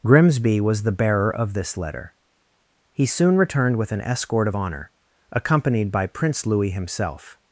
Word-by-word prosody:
Grimsby 125 -5 +6
was 105 0 0
the 115 +1 0
bearer 105 0 +1
of 115 -3 -4
this 95 -2 -4
letter. 75 -9 -9 0.8
He 140 - 0
soon 175 +8 +4
returned 140 -10 +2
with 110 -1 -3
an 105 -2 -4
escort 115 -2 -1
of 105 -1 -3
honor, 90 -8 -6 0.4
accompanied 130 -9 0
by 95 -1 -1
Prince 150 - -2
Louis 105 -2 0
himself. 95 -2 -6
110 Hz, 160 wpm, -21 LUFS, 100-125 Hz, 0.8 s, Grimsby